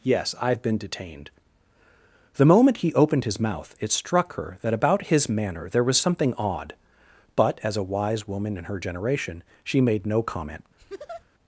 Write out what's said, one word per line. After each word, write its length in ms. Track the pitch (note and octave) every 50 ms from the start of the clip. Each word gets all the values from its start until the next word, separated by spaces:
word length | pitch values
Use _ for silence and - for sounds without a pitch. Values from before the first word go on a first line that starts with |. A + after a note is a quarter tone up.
| _
"Yes; 300 | B2+ B2 F#2+ - - - -
I've 220 | A#2+ B2 B2 A#2 -
been 160 | B2 A2 G#2
detained." 500 | G#2 F#2 - - F#2+ E2+ D#2 C#2 D2 - _ _ _ _ _ _ _ _ _ _ _ _ _ _ _ _ _ _ _ _ _
The 100 | - C3+
moment 320 | D3+ F3 A3 B3+ C#4 A#3
he 140 | - - E3 -
opened 300 | C3 D3+ D3+ D#3 C#3 A2+
his 140 | A2+ G2 -
mouth 360 | A2 A2 G2+ - - - - _
it 120 | G#2+ G#2+
struck 420 | - - - - F3+ F3 - - -
her 240 | - - - F#2 - -
that 100 | A2+ A2
about 400 | A2 - D3 F#3 G3+ - - E3+
his 160 | D3 - -
manner 400 | G#2+ G#2+ G#2+ G2 E2+ E2 E2+ F2+
there 140 | - B2 A#2+
was 160 | B2+ B2+ -
something 340 | - F3+ F3 - D#3+ B2+ A2+ -
odd. 340 | G#2+ G2+ F2+ D2+ D2 D#2 - _ _ _ _ _ _ _ _ _ _ _ _
But, 240 | - A2 B2 - -
as 160 | - A2 G2+
a 120 | G#2+ G2 F#2
wise 380 | G2 G2+ G#2 G#2 A2+ A2 G#2
woman 300 | - G2 G2 G#2 G#2 G#2
in 60 | F2+ E2
her 160 | - G#2 F#2
generation, 640 | - F#2+ F2 F2 G2+ B2 C#3+ C#3 - - E2+ E2+ - _ _ _ _
she 160 | - - C3+
made 280 | C3 B2 G#2+ G#2+ F#2
no 160 | G#2+ G#2+ A2+ A#2
comment. 420 | - - F2 D#2 D2+ D#2 D#2+ - _ _ _ - _ G4+ - D5+ - E5 E5+ _ _ _ _ _